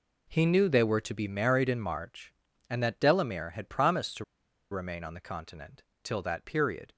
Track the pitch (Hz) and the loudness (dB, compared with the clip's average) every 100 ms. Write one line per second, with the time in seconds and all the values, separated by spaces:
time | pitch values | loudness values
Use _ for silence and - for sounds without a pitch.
0 | _ _ _ 160 165 180 196 131 113 110 | _ _ _ 2 4 4 6 4 4 2
1 | - 110 101 98 117 131 131 120 98 76 | -2 -6 -4 0 2 2 2 0 -2 -6
2 | 85 - - _ _ _ _ 120 117 - | -8 -16 -20 _ _ _ _ -2 -2 4
3 | 139 185 135 90 82 110 101 - 147 175 | 4 4 0 -4 -6 -8 -8 2 2 2
4 | - - 107 _ _ _ _ 98 90 85 | -4 -10 -12 _ _ _ _ -6 -6 -6
5 | 82 80 - 87 82 82 69 - _ _ | -8 -12 -8 -10 -8 -14 -16 -18 _ _
6 | - 110 87 82 - 156 139 87 - | -6 -4 -2 -6 -4 0 0 -2 -10